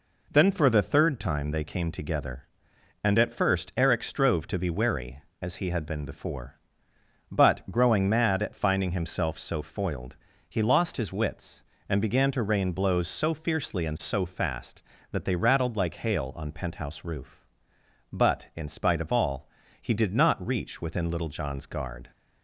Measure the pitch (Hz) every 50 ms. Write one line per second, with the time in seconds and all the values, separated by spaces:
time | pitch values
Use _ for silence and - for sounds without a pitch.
0 | _ _ _ _ _ _ - 147 165 196 196 - 156 131 113 107 95 - - 147
1 | 156 165 139 - - 90 78 73 71 76 76 80 76 - - 90 85 82 - -
2 | 73 76 82 73 73 65 64 62 - _ _ _ _ _ _ _ _ _ _ _
3 | - 104 101 113 113 117 - - 185 147 101 - - - _ - 131 135 120 113
4 | - - - - 135 131 101 82 78 - - 87 90 87 82 92 113 120 87 65
5 | 62 62 69 71 _ _ _ _ 95 90 - - 98 90 85 85 76 78 80 76
6 | 73 67 - - - 90 73 65 62 64 - _ _ _ _ _ _ _ _ _
7 | _ _ _ _ _ _ 101 117 143 113 85 - - - - 117 123 123 113 98
8 | 95 95 107 120 120 107 95 92 104 - - - - 98 95 98 95 90 87 87
9 | 82 - - - 87 80 80 - - - 87 78 73 - - - 101 90 73 62
10 | 64 65 - _ _ _ _ _ _ _ - 113 107 110 135 165 175 - - -
11 | 113 92 95 101 110 78 - - - - - - _ _ _ _ _ - 98 101
12 | 98 104 107 131 135 139 135 131 110 98 107 101 95 92 87 92 98 98 92 90
13 | 87 - - - - 160 160 156 - 170 160 156 - - - 95 82 78 76 -
14 | - - - 104 92 85 - - 95 76 64 58 - - - - _ _ - -
15 | - _ - 95 - 98 92 85 101 117 135 135 127 127 110 107 92 87 - -
16 | - 113 104 82 67 65 69 78 78 76 - - - 87 80 - 76 71 - -
17 | - - 82 69 64 - - _ _ _ _ _ _ _ _ _ _ _ _ _
18 | _ _ - 92 120 107 71 - - - _ - 78 73 - - - 92 87 80
19 | 82 - 123 120 95 73 69 69 - _ _ _ _ _ _ _ _ - 113 98
20 | 110 90 95 120 156 165 117 - 90 104 135 104 67 - - - 85 82 - 90
21 | 85 85 82 82 82 78 73 - 76 71 69 69 - - - 76 67 64 60 62
22 | 60 - _ _ _ _ _ _